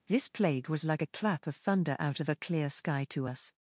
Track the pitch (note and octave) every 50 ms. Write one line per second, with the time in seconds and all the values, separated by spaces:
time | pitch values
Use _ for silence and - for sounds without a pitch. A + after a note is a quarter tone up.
0 | _ - F#3 C4+ - - - - G#3 E3 C#3 B2+ B2+ - D#3 D3 D#3+ D#3+ D#3 D3
1 | D#3+ - - - G#3+ G#3+ F3 D3 - - C#3 - - - G3 F#3+ E3+ D3+ C#3 -
2 | D#3 D3 C#3 - D3 D3+ D3+ _ - - E3+ D#3+ D3 C#3+ - - - - D3 C#3
3 | C#3 - - D3+ C3 B2 B2+ - - - _ _ _ _